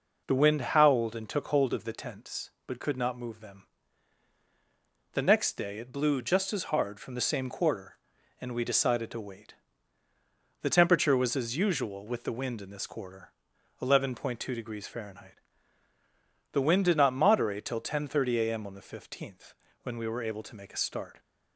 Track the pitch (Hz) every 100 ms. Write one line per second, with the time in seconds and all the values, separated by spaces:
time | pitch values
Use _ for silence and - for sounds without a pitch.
0 | _ _ - 135 151 151 120 156 151 127
1 | 113 113 110 147 - 147 135 117 113 -
2 | 127 104 - - - _ - 123 - 127
3 | 123 123 120 104 104 98 - _ _ _
4 | _ _ _ _ _ _ _ _ _ _
5 | _ - 143 220 - - 101 104 120 139
6 | 151 139 117 190 - 202 - 143 104 104
7 | - 123 - 139 131 - 170 104 92 _
8 | _ _ _ _ 127 120 120 - 139 120
9 | 113 117 101 95 107 - _ _ _ _
10 | _ _ _ _ _ _ 143 175 175 175
11 | - 131 123 135 113 123 202 135 113 98
12 | 107 120 - 117 131 113 98 101 - -
13 | 92 95 - _ _ _ _ _ 131 139
14 | 131 123 135 120 - 117 110 107 - 117
15 | 104 95 95 _ _ _ _ _ _ _
16 | _ _ _ _ _ 143 135 185 180 151
17 | 139 131 170 208 110 101 - 117 - 147
18 | 147 151 127 117 113 113 101 98 - 110
19 | - - 131 92 - _ _ _ 127 117
20 | 113 117 113 107 - 104 98 - - 120
21 | 95 - _ _ _